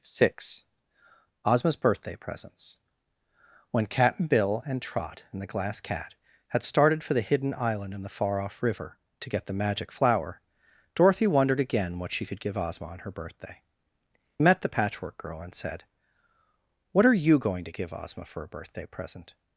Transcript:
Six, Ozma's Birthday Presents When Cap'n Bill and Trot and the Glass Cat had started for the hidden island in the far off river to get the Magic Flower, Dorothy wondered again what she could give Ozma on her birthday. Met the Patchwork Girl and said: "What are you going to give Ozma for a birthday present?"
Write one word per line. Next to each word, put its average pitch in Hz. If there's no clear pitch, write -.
Six, -
Ozma's 123
Birthday 95
Presents -
When 113
Cap'n 127
Bill 110
and 131
Trot -
and 98
the 98
Glass -
Cat -
had -
started 156
for -
the 123
hidden 135
island 104
in 101
the 98
far 101
off -
river 101
to -
get 104
the -
Magic 101
Flower, 98
Dorothy 185
wondered 135
again 92
what 87
she -
could -
give 101
Ozma 85
on 85
her 101
birthday. -
Met 175
the -
Patchwork 101
Girl 80
and 90
said: 78
"What 208
are 233
you 151
going 90
to 85
give 87
Ozma 82
for -
a 78
birthday 80
present?" -